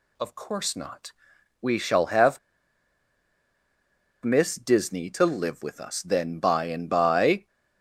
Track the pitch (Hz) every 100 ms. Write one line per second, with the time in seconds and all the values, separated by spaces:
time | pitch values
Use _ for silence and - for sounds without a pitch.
0 | _ _ 113 - - 202 - - 78 -
1 | - _ _ _ _ _ 127 113 - 98
2 | 82 110 123 139 _ _ _ _ _ _
3 | _ _ _ _ _ _ _ _ _ _
4 | _ _ 120 131 175 - - 117 - 92
5 | 87 - 175 120 85 78 73 - - -
6 | 87 92 82 85 92 82 85 82 85 87
7 | 85 82 123 196 _ _ _ _